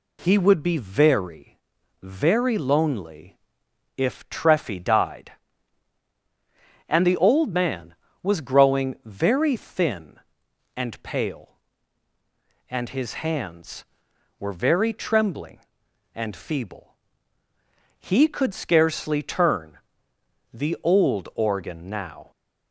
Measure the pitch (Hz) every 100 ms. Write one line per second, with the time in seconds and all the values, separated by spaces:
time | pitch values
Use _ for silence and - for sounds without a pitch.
0 | _ _ 175 202 185 175 156 165 98 101
1 | 151 123 90 80 - _ _ _ _ _
2 | 95 95 147 226 247 220 131 147 160 117
3 | 82 78 87 _ _ _ _ _ _ -
4 | 131 - - - 165 156 - 92 90 110
5 | 85 69 - - _ _ _ _ _ _
6 | _ _ _ _ _ _ _ _ - 156
7 | 180 160 190 294 277 175 175 90 85 -
8 | _ _ 185 185 117 135 139 135 131 -
9 | 113 101 170 269 311 247 - - 160 90
10 | 78 - _ _ _ _ _ - 123 -
11 | - 135 107 78 - _ _ _ _ _
12 | _ _ _ _ _ _ _ 123 120 135
13 | 120 - 160 156 95 85 85 - - _
14 | _ _ _ _ 101 87 123 175 226 226
15 | - 220 214 120 80 - _ _ _ _
16 | _ 113 113 101 - 151 101 - - _
17 | _ _ _ _ _ _ _ _ _ _
18 | - 202 302 - 262 - - 165 160 -
19 | - 151 143 - 175 101 80 76 _ _
20 | _ _ _ _ _ 113 151 170 165 196
21 | 160 104 87 - 110 98 92 82 87 104
22 | 87 76 73 _ _ _ _